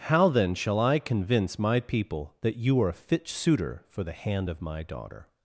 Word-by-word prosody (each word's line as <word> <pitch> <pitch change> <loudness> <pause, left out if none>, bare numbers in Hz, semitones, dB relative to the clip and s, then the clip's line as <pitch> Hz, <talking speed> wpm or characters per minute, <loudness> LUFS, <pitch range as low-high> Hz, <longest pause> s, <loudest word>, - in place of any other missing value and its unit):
How, 170 +5 +6
then, 105 - +2
shall 105 +4 0
I 125 +6 +4
convince 110 - 0
my 110 +3 +3
people 100 -11 -4
that 115 -2 0
you 125 +2 +3
are 95 - +3
a - - -5
fit 165 - -2
suitor 165 -3 0
for - - -6
the - - -9
hand 95 -3 -3
of 85 0 -7
my 80 -1 -7
daughter?" 80 - -13
110 Hz, 210 wpm, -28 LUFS, 90-130 Hz, -, How